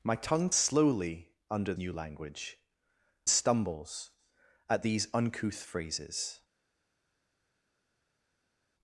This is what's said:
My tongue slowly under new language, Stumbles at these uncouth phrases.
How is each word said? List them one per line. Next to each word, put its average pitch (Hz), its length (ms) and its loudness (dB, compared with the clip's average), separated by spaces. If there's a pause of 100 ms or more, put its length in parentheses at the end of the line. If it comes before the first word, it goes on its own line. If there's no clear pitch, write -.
My 113 120 4
tongue 165 380 0
slowly 101 760 2 (180)
under 101 280 0
new 90 160 -4
language, 78 640 -10 (720)
Stumbles 92 840 0 (560)
at 107 140 2
these 110 320 0
uncouth 117 480 0
phrases. - 800 -8 (2500)